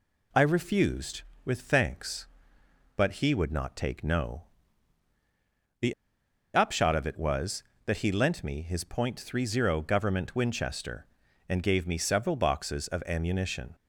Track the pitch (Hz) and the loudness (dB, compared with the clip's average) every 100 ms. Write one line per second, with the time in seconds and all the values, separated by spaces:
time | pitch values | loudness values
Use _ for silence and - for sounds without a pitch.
0 | _ _ _ 139 147 175 - 202 113 - | _ _ _ 4 4 4 2 2 2 2
1 | 67 - - - - 123 - 139 82 65 | -6 -10 -16 -10 -4 -4 4 4 4 -4
2 | - - - - - _ _ _ _ - | -10 -10 -12 -20 -20 _ _ _ _ 2
3 | 98 - 143 127 73 73 65 - 71 62 | 2 2 0 2 2 0 -4 -4 -4 -2
4 | 78 82 60 65 - _ _ _ _ _ | 0 0 0 -8 -16 _ _ _ _ _
5 | _ _ _ _ _ _ _ _ 120 - | _ _ _ _ _ _ _ _ -2 -2
6 | _ _ _ _ _ 165 220 - 85 78 | _ _ _ _ _ 2 2 4 4 4
7 | 73 - 78 69 87 - _ _ - 104 | 0 -2 0 0 -2 -8 _ _ -4 0
8 | 107 95 143 175 76 71 82 90 - - | 0 2 0 0 -6 -6 -4 -6 -4 -4
9 | 120 101 - 123 123 117 110 80 78 101 | -4 -6 -6 -4 -2 0 2 0 2 0
10 | 104 95 90 123 120 117 64 - - 58 | 2 0 -2 -2 -2 -2 -4 -4 -8 -10
11 | - _ _ _ - 92 92 95 87 82 | -14 _ _ _ -2 0 2 2 2 -2
12 | - 101 151 147 80 67 - 73 - 87 | 0 0 0 0 2 0 -4 -6 -4 -6
13 | - 82 85 92 92 - 62 - | -2 -2 0 0 -2 -6 -10 -14